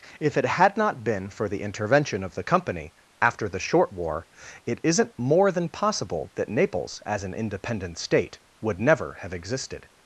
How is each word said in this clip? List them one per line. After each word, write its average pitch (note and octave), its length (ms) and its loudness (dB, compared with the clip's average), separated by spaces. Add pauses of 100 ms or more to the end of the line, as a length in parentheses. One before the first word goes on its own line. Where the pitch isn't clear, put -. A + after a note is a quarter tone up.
(180)
If D3+ 160 2
it C3+ 100 2
had G3+ 320 4
not G3+ 260 0
been G2+ 260 -2
for G#2 180 -4
the G2 140 -4
intervention G#2+ 600 2
of F#2 100 -8
the - 100 -6
Company, G2 480 -2 (300)
after A#2 260 2
the F#2 120 -4
Short E3 340 2
War, E2 340 -4 (380)
it A#2 180 -2
isn't F3 340 2
more E3 340 4
than E3+ 180 -2
possible F#2 640 -4
that - 140 -2
Naples G#2+ 560 -2
as G#2 180 -2
an F#2 120 -8
independent F#2+ 640 -6
state - 400 0 (220)
would G#2 180 -2
never A2 340 2
have F#2+ 200 -10
existed. F#2 560 -8 (160)